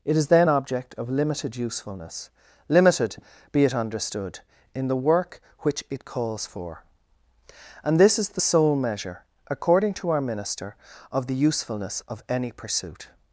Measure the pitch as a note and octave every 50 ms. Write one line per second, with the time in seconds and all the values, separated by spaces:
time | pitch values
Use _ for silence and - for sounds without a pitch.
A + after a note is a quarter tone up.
0 | _ - D#3 D#3 D3 - F3 E3 F3 E3 D3 C#3 C3 - B2+ B2 C3 _ - -
1 | A#2+ A#2+ C3 C#3 D3+ D3+ C#3+ - - B2+ A#2 B2 A#2+ A2+ - - - G#2+ G2 F#2
2 | E2 E2 - - - - _ _ _ _ _ _ _ - D3 F3 F#3 F#3 E3+ -
3 | B2 G2+ - - _ - - - - _ - C#3+ C#3+ C3 B2 B2 A2+ A2 A2 G#2+
4 | - - - A2 G2 F#2+ - - _ _ _ _ _ _ _ C3 C3 B2+ C3 C3
5 | C3 D3+ E3 F3 F3 _ - - _ _ _ _ - D3+ C#3 - - _ C#3 C3
6 | - - - C3 A#2 A2+ A2 G#2 - - - G2+ F2+ E2+ D#2+ - _ _ _ _
7 | _ _ _ _ _ _ _ _ _ - - - - - - - - D3 D#3+ D#3+
8 | F#3 G#3+ - - G3+ - - - - - - E3 D#3 D3+ D3 C#3 C3 A#2+ G#2 G2
9 | - F#2+ F2+ - _ _ _ _ _ - C#3 _ - E3+ E3+ F#3+ G#3+ G#3 F#3+ -
10 | - F3 D#3+ D3 C#3 B2 A2+ G#2 G2+ - - - G#2 G2+ - _ _ - - -
11 | - - - C3+ B2+ B2+ C3 C3 C#3+ D#3 D3+ - - - A2+ G#2 G2+ F#2 - -
12 | - - A2 G#2+ - - B2 B2+ B2+ A#2+ - - - G#2+ - - - E2+ - -
13 | - - _ _ _ _